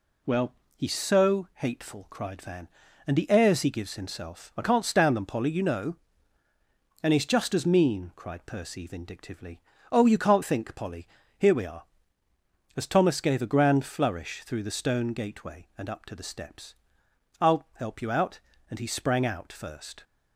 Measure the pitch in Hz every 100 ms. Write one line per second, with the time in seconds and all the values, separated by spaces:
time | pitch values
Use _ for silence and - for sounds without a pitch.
0 | _ _ - 120 123 _ _ _ - -
1 | - 196 190 196 180 _ 131 120 - 107
2 | - - 98 95 - 90 82 _ _ _
3 | - 143 - 214 226 160 143 120 101 -
4 | 95 - 82 85 - - - 233 - 196
5 | 160 113 98 117 135 160 190 110 120 175
6 | _ _ _ _ _ _ _ _ _ _
7 | 160 151 - 247 - 185 165 180 147 101
8 | 90 - - 85 - 104 85 - 87 92
9 | 87 92 - 95 90 85 _ _ _ 240
10 | 240 220 202 202 - 131 110 - 95 85
11 | - _ _ _ 202 147 87 82 - _
12 | _ _ _ _ _ _ _ - - 190
13 | 185 147 156 131 120 143 143 139 135 -
14 | 135 85 78 - - 117 104 - 139 123
15 | 120 117 104 - - 82 - - 98 107
16 | - 95 - - 82 - - _ _ _
17 | _ _ _ _ 165 160 _ _ 113 -
18 | 113 123 185 - _ _ _ 110 117 -
19 | 135 127 123 87 - - 95 76 - -
20 | _ _ _